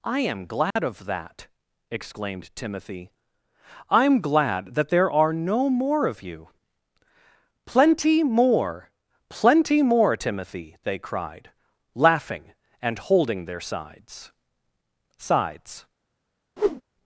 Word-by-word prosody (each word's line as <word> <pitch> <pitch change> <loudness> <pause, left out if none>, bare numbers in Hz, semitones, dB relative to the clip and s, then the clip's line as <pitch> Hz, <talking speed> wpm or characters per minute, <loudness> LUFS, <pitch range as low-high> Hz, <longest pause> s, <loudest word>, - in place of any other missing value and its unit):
"I 260 +4 -2
am 100 - -4
glad - - -2
of - - -6
that!" - - -9 0.4
exclaimed 95 -6 -9
Timothy; 95 -5 -10 0.8
"I'm 270 +2 +5
glad 140 - 0
that 150 -1 -1
there 180 +2 +3
are 155 +1 +3
no 195 +12 -1
more 270 +4 +1
of 100 -4 -8
you!" 80 -3 -14 1.2
"Plenty 315 +4 +4
more! 245 -3 +1 0.4
Plenty 300 -2 +4
more, 235 -5 +4
Timothy!" 95 -5 -8
they - - -4
cried, - - -9 0.4
laughing 160 +3 +2 0.3
and 115 -2 -3
holding 115 - +1
their 85 +1 -9
sides - - -11 0.9
sides. - - -3
155 Hz, 100 wpm, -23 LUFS, -, 1.2 s, I'm